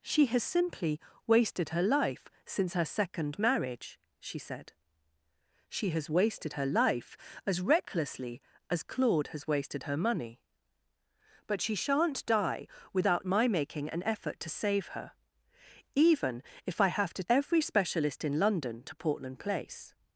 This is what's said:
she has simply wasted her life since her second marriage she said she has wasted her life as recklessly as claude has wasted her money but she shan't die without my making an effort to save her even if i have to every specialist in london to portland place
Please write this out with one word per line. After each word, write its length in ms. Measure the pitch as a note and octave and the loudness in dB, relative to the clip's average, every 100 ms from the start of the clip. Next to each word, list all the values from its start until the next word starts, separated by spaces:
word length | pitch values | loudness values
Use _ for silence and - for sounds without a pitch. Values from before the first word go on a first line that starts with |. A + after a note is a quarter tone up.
she 240 | - - B3+ | 0 2 4
has 160 | A#3+ | 4
simply 560 | - F4 F4 - D#3+ D3+ - - - | 2 0 0 0 -2 -2 -6 -14 4
wasted 420 | A3+ A3+ - E3+ | 4 4 0 -2
her 140 | E3 | 0
life 440 | F#3+ C#4+ F3 B2 - _ | 2 2 0 -4 -14 _
since 300 | - - F#3 | -8 -2 0
her 120 | F#3 | 0
second 520 | D#3+ - F#3+ - D3+ C#3+ | -2 -2 -4 -2 -4 0
marriage 640 | A3 B3+ C3 B2 - - _ _ | 0 0 -2 -8 -14 -18 _ _
she 200 | - D3 | -12 -10
said 340 | - C3+ D3 _ _ _ _ _ _ _ _ _ _ | -8 -12 -12 _ _ _ _ _ _ _ _ _ _
she 220 | - G3 | -4 -2
has 180 | D#3+ D3+ | -2 0
wasted 440 | D#3+ A3 - C3+ | 2 2 0 -8
her 140 | - C#3 | -4 0
life 520 | F#3 B3 B2 - - - - - | 2 2 0 -6 -20 -18 -6 -4
as 140 | F3+ | -2
recklessly 800 | F#3 D#4+ - F3 C#3+ - B2 A#2+ _ _ _ | 2 2 2 -4 -4 -6 -8 -10 _ _ _
as 120 | E3 | -6
claude 460 | - - B3+ E3 - | -4 0 4 4 0
has 180 | D3+ - | -6 -2
wasted 380 | C#3+ C#3 C#3 | -2 -2 -6
her 140 | C#3 C#3+ | -4 -2
money 440 | G#3 G#3 A#2 A#2 _ _ _ _ _ _ _ _ _ _ - | 0 -2 -6 -12 _ _ _ _ _ _ _ _ _ _ -6
but 120 | G3+ | -4
she 160 | - G#3+ | -2 -2
shan't 500 | - C#4+ E4+ C4+ - | 2 2 2 0 0
die 400 | A3 E3+ A#2 - - - | 0 2 -4 -8 -20 -4
without 320 | F#3 F#3+ F3 F#3 | 0 2 2 2
my 200 | G3 B3 | 2 4
making 440 | F#3 C#3+ D#3 D3 | 2 0 -4 -4
an 120 | E3+ | -2
effort 360 | G#3 A3 - - | -2 -4 -6 -8
to 100 | D#3+ | -10
save 380 | - G#3 G3+ - | -4 -2 -2 -4
her 240 | - - _ _ _ _ _ - - _ - | -10 -12 _ _ _ _ _ -20 -20 _ 4
even 460 | E4 D#4 C3+ A#2+ - - - | 6 6 2 -2 -10 -10 -8
if 140 | - | 2
i 80 | F#3+ | 2
have 240 | D#3 G3 | 2 -4
to 100 | - F3 | -4 2
every 340 | B3+ - E4 | 2 4 0
specialist 640 | - G#3 F3 F3 D3 - | 2 0 2 0 0 -2
in 160 | D3 D3 | -2 2
london 460 | G3+ G3 B2+ A2+ | 2 0 -4 -8
to 100 | - | -12
portland 460 | - D#3+ C#3+ C3 C3 | -4 -2 -2 -6 -8
place 540 | G3 F3+ - - - _ _ | -4 -4 -6 -16 -18 _ _